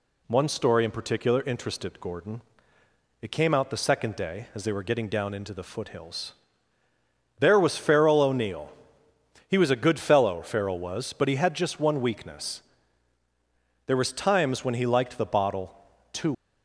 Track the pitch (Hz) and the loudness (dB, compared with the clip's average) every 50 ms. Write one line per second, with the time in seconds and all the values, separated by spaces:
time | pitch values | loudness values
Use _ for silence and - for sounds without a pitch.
0 | _ _ _ _ _ - 113 127 147 147 - - - 127 117 117 113 110 - 113 | _ _ _ _ _ 0 2 2 2 2 -2 0 2 4 4 4 2 0 -4 -6
1 | - - 117 107 - 120 117 135 135 139 120 - - - - - - 92 - - | -4 -4 -4 0 2 2 2 2 0 -4 -6 -6 -6 -8 -8 -8 -10 -12 -12 -10
2 | - 90 87 85 85 104 110 120 _ _ _ _ _ _ _ _ _ _ _ _ | -10 -10 -10 -8 -10 -12 -12 -12 _ _ _ _ _ _ _ _ _ _ _ _
3 | _ _ _ _ - 113 - - 156 160 151 135 135 - 113 - - - 143 - | _ _ _ _ -12 -8 -2 0 2 4 4 2 0 0 -4 -4 2 0 2 2
4 | - 113 104 - 95 80 85 101 117 - - 110 95 110 104 101 95 98 120 117 | 0 -6 -4 -6 -6 -6 -6 -10 -14 -12 -14 -6 -4 -2 -4 -2 -2 -2 -4 -2
5 | 113 104 107 107 101 101 101 101 101 110 101 92 87 - - 113 104 - - 90 | -2 -4 -4 -4 -4 -4 -6 -8 -10 -10 -12 -12 -12 -12 -10 -12 -12 -10 -12 -16
6 | 82 82 85 - - - - _ _ _ _ _ _ _ _ _ _ _ _ _ | -16 -12 -12 -12 -12 -14 -18 _ _ _ _ _ _ _ _ _ _ _ _ _
7 | _ _ _ _ _ _ _ _ 139 165 208 208 175 151 - - - - 151 147 | _ _ _ _ _ _ _ _ 4 6 6 6 4 2 0 -2 2 4 4 6
8 | 156 156 151 151 143 135 131 127 110 101 87 76 73 - - - - _ _ _ | 6 6 6 4 4 2 2 0 -2 -4 -4 -8 -12 -14 -18 -20 -20 _ _ _
9 | _ _ _ _ _ _ _ - _ _ 190 196 180 131 135 117 110 160 165 - | _ _ _ _ _ _ _ -20 _ _ 2 2 4 4 2 2 4 2 2 2
10 | - - 151 143 123 101 90 85 85 - - 110 101 95 92 87 87 90 90 110 | 4 4 6 6 6 4 0 -4 -8 -4 -4 -2 -2 -2 -4 -4 -6 -6 -6 -6
11 | 131 - - _ 139 135 139 131 175 180 151 - 180 156 - - 147 151 151 139 | -8 -8 -2 _ 0 0 2 2 0 0 0 0 -4 -4 -2 0 0 0 0 2
12 | 123 123 104 - - - 73 76 - - - - _ _ _ _ _ _ _ _ | 0 -2 -2 -4 -12 -18 -16 -12 -12 -12 -12 -12 _ _ _ _ _ _ _ _
13 | _ _ _ _ _ _ _ _ _ _ _ _ _ _ _ _ _ - 131 127 | _ _ _ _ _ _ _ _ _ _ _ _ _ _ _ _ _ 0 0 0
14 | 127 - - - - 196 202 185 160 131 131 - - 131 120 120 123 120 120 123 | 0 -2 -4 -2 0 2 2 4 2 0 -2 -2 -4 -4 -2 -2 0 2 2 2
15 | 127 123 - - 110 - - 104 98 101 98 95 92 90 - - _ _ _ _ | 2 0 -4 -6 -4 0 0 0 0 0 -2 -4 -10 -10 -14 -20 _ _ _ _
16 | _ _ - - - 160 131 _ _ _ _ _ | _ _ -12 -4 -4 -4 -4 _ _ _ _ _